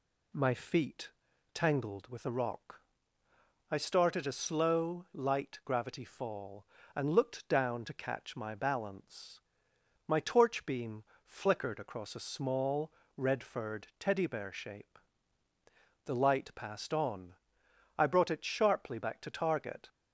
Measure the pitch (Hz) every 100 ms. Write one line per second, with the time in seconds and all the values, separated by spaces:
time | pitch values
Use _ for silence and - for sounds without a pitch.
0 | _ _ _ 156 135 120 - 175 135 -
1 | - _ _ _ _ - 165 143 110 98
2 | 120 123 131 120 117 - - - _ _
3 | _ _ _ _ _ _ _ 151 - 185
4 | 170 175 139 - - 160 165 165 165 175
5 | 180 - 135 139 - - - 123 120 -
6 | 117 - 120 104 98 101 _ - - -
7 | 139 180 277 - - 143 127 120 110 -
8 | - 120 - - 107 104 139 131 104 98
9 | _ - - - _ _ _ _ _ _
10 | - 156 - 240 233 - - 127 113 107
11 | _ _ _ - 196 175 131 104 101 120
12 | 104 117 - - 135 131 135 143 156 _
13 | _ - 131 135 - 127 110 107 - _
14 | - 196 170 113 98 - 113 104 - -
15 | _ _ _ _ _ _ _ _ _ _
16 | - 123 139 139 - - 110 104 - 156
17 | 143 98 90 - _ _ _ _ _ -
18 | 147 180 170 156 - - 214 190 - 113
19 | 113 - - - 165 156 - - - _
20 | _